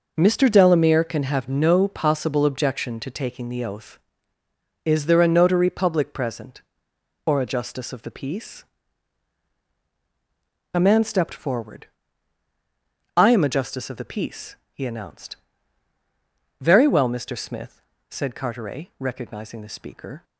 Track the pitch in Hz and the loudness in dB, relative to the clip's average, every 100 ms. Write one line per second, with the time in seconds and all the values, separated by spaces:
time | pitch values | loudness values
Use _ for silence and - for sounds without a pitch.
0 | _ - 185 - 262 202 185 170 160 160 | _ 2 2 4 4 6 6 6 6 4
1 | 165 156 135 139 127 135 160 180 196 - | 2 -2 0 -2 -2 0 2 2 0 0
2 | 156 156 160 147 147 135 139 131 - 113 | 0 0 0 2 0 0 -2 -2 -8 -8
3 | 131 - 127 - 120 123 117 104 - - | -10 -6 -8 -6 -8 -6 -6 -8 -14 -20
4 | _ _ _ _ _ _ _ _ 160 156 | _ _ _ _ _ _ _ _ 0 0
5 | 143 170 170 170 180 180 180 - 185 160 | 4 4 6 4 4 4 0 0 -2 0
6 | 139 - 120 113 120 - _ _ _ _ | -4 -4 -6 -6 -16 -18 _ _ _ _
7 | _ _ - 143 123 123 117 - - 120 | _ _ -2 0 0 -4 -4 -12 -10 -10
8 | 120 - 135 196 - - _ _ _ _ | -12 -10 -8 -8 -10 -20 _ _ _ _
9 | _ _ _ _ _ _ _ _ _ _ | _ _ _ _ _ _ _ _ _ _
10 | _ _ _ _ _ _ _ 175 180 220 | _ _ _ _ _ _ _ 2 4 4
11 | 220 190 165 - 147 123 107 - - _ | 2 -2 -2 -6 -4 -4 -6 -14 -20 _
12 | _ _ _ _ _ _ _ _ _ _ | _ _ _ _ _ _ _ _ _ _
13 | _ - 208 233 143 139 127 131 - 113 | _ 4 6 6 2 0 -4 -10 -10 -10
14 | 120 220 156 - - - _ - 131 113 | -8 -6 -6 -8 -18 -20 _ -8 -6 -6
15 | 95 - - - _ _ _ _ _ _ | -10 -14 -20 -20 _ _ _ _ _ _
16 | _ _ _ _ _ _ 135 196 285 175 | _ _ _ _ _ _ 4 4 6 4
17 | 127 120 - 123 - 117 120 _ _ _ | 2 -2 -8 -12 -10 -10 -12 _ _ _
18 | _ - 139 - 127 117 110 117 175 _ | _ -8 -6 -4 -8 -6 -10 -10 -14 _
19 | 131 - 113 107 110 113 104 - - - | -8 -6 -10 -10 -12 -12 -12 -14 -14 -14
20 | - 151 _ | -14 -16 _